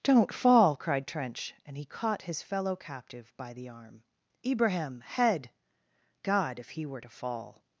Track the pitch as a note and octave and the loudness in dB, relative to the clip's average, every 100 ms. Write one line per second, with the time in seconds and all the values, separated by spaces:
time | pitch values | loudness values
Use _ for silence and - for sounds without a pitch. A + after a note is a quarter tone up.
0 | - B3+ G#3 - B3 B3 F3+ D3 - C#3 | 6 6 4 2 6 8 6 2 -2 -2
1 | C#3 D#3+ B2+ A#2 - - - C#3 D3 - | -2 -6 -6 -8 -12 -14 -14 -12 -12 -4
2 | A3+ G#3+ - D#3+ - G3 F#3+ F#3 - C3 | -4 -2 -4 -8 -4 -2 -2 -4 -8 -12
3 | - B2 A2 - B2 A#2+ B2+ A#2 A2+ A2+ | -12 -16 -16 -12 -12 -10 -12 -14 -18 -20
4 | _ _ _ _ B3 A#3+ A3+ F3+ D3 B2 | _ _ _ _ -4 2 2 2 -2 -6
5 | - - A#3+ G3+ - _ _ _ _ _ | -8 2 2 2 -4 _ _ _ _ _
6 | _ _ - G3+ D3 A#2+ B2 - D3+ C3 | _ _ 0 0 0 -6 -10 -8 -8 -8
7 | A2+ - B2+ A#2+ G#2+ G#2 _ _ | -12 -8 -6 -6 -8 -18 _ _